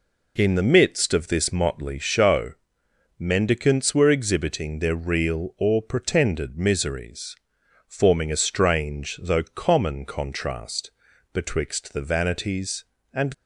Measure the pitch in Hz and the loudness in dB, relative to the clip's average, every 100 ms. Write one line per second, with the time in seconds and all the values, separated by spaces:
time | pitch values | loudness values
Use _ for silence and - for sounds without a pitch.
0 | _ _ _ - 101 90 101 180 - - | _ _ _ 0 2 4 6 6 6 2
1 | - 87 82 82 - 87 85 - 71 69 | 0 0 0 -2 -2 0 -2 -2 -8 -6
2 | - - 101 76 58 - _ _ _ _ | -4 4 4 4 -2 -14 _ _ _ _
3 | _ _ 87 92 107 120 139 135 - 147 | _ _ 0 0 2 2 2 2 0 4
4 | 147 143 107 90 78 - 78 78 82 82 | 4 4 0 0 -2 -6 -6 -2 -2 -2
5 | 85 85 82 80 90 _ 101 110 - 123 | 0 0 0 -2 -6 _ 0 0 -2 -6
6 | - 170 131 78 67 71 98 98 76 67 | 0 2 2 0 -6 -2 0 2 -2 -6
7 | 58 - - - _ _ _ _ _ - | -12 -16 -16 -18 _ _ _ _ _ 2
8 | 101 85 78 76 - - 90 82 73 73 | 4 4 0 -2 -4 0 2 2 -2 -8
9 | 69 - 87 85 82 - - 165 87 69 | -10 -10 -2 -2 -2 -4 0 2 0 -4
10 | 69 - 69 65 73 60 57 - - _ | -8 -8 -8 -6 -8 -8 -10 -12 -12 _
11 | _ _ _ 92 - 82 73 - - 73 | _ _ _ -8 -4 -4 -4 -8 -8 -10
12 | 71 82 87 87 104 95 95 - _ _ | -2 -2 0 -2 -4 -6 -6 -10 _ _
13 | _ 135 139 131 | _ -4 -4 -4